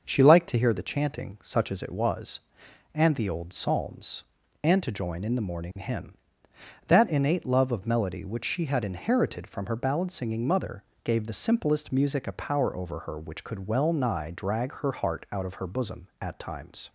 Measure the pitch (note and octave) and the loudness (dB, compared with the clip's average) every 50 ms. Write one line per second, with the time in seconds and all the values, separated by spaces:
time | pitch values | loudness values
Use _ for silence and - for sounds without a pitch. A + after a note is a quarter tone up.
0 | _ - - - C3 C#3+ E3 F3 E3+ - - A2+ A#2+ A#2+ G#2+ - - - - C#3+ | _ -2 4 8 10 10 10 10 8 2 0 2 4 2 2 0 -4 -4 -2 -2
1 | D3 D3 - - F#2+ F#2+ G2+ - - - - A#2 G#2+ - G2 F#2 - - F2 G2 | -2 -2 -2 -6 -8 -8 -10 -12 -10 0 0 0 0 0 -4 -4 -4 -6 -4 0
2 | A2+ A2+ F2 F2+ - - - - _ _ _ _ - - - - _ _ _ D3+ | 0 0 0 -2 -6 -10 -10 -10 _ _ _ _ -20 -20 -20 -20 _ _ _ 2
3 | D#3+ E3 D3 - A2 F#2+ E2 E2 F2 F2 - - - - D#3+ A#2 D2+ - - - | 4 4 4 2 0 -2 -2 -4 -6 -6 -6 -4 -2 0 0 0 -2 -6 -10 -10
4 | - - - - - _ _ _ _ _ _ _ - D#3 F#3 G3 - C3+ G#2 - | -8 -8 -8 -8 -10 _ _ _ _ _ _ _ 2 4 4 4 2 -2 -4 -2
5 | F#2+ F2 E2 F2 G2 A2 B2 B2+ G#2+ F2+ F2 E2+ E2+ F2 - G2 F#2 - B2+ F2 | -4 -2 -2 -4 -2 -2 -2 -2 -2 -2 -4 -4 -6 -6 -8 -8 -6 -4 -4 -4
6 | - F2 - _ _ _ _ _ _ _ _ - - - - - _ - A#2+ G#3 | -6 -10 -18 _ _ _ _ _ _ _ _ -20 -20 -20 -20 -20 _ 6 6 6
7 | A#3+ - D#3 C#3+ C#3 C#3 E3+ - - B2+ B2 C3 C3+ C3 B2 G2 F#2+ A2+ A#2 A#2+ | 6 6 4 2 4 2 2 0 2 2 4 4 4 4 0 -2 0 0 2 2
8 | G#2 F2+ - F#2 E2+ F2+ A2 A#2+ - - - - E3+ C3 C#3+ B2+ G#2+ G2 F#2 F#2 | 2 0 -2 -6 -6 -6 -6 -4 -4 -4 -2 -2 -2 0 0 0 0 -2 -4 -4
9 | - - B3 B3+ E3 A2 - - F2+ - - - G2 - A#2 A#2+ - C3 C#3 D#3+ | 0 0 2 2 2 0 -2 -8 -10 -8 -6 -6 -2 -2 -2 0 0 0 0 0
10 | F#3 F3 - - B2+ A2+ A2+ A2+ A#2 C3+ F3+ F#3+ - - F2 - _ _ _ _ | -2 -4 -4 -4 -2 -2 -2 0 0 2 0 0 0 -4 -8 -12 _ _ _ _
11 | _ - A2+ A2+ G#2+ A2 G#2 - - - A#3 A3+ - D3+ D3+ D3 - - C3+ C3 | _ 0 2 2 0 -2 -4 -2 2 2 2 2 4 0 0 0 0 0 2 2
12 | C#3+ C#3+ C#3 C#3 - - - - - - D3 D3 C3 - - F#2 F#2 E2 E2 D#2+ | 2 2 0 -2 -4 -4 -8 -6 -4 -2 0 2 2 0 0 -2 -4 -4 -6 -6
13 | - - D#2 D#2 D#2+ D#2 D#2 - - - G#2+ F#2+ F#2+ G2+ A2 B2+ D3 E3 E3+ D3+ | -6 -6 -6 -6 -6 -8 -10 -10 -8 -8 -8 -6 -2 0 0 2 2 2 2 2
14 | C3 A#2 G2 D#2+ D#2 D#2+ E2+ - - F#2+ G#2+ A2+ B2 C3+ - - - C#3 B2+ - | 0 0 0 -2 -4 -6 -8 -4 -2 -2 0 0 -2 -4 -6 -4 -4 -4 -2 0
15 | - F2+ E2 - - _ G2+ G2 F#2 F#2 F2+ - F#2+ F2 G2 B2+ B2 G#2 E2 D#2+ | -2 -2 -2 -2 -6 _ -4 -4 -4 -4 -4 -6 -8 -4 -2 -4 -4 -4 -6 -10
16 | E2+ _ _ _ F#2+ F2+ - _ - - E2 C#2+ - - - - - - | -14 _ _ _ -8 -8 -8 _ -10 -10 -8 -10 -10 -12 -10 -12 -10 -10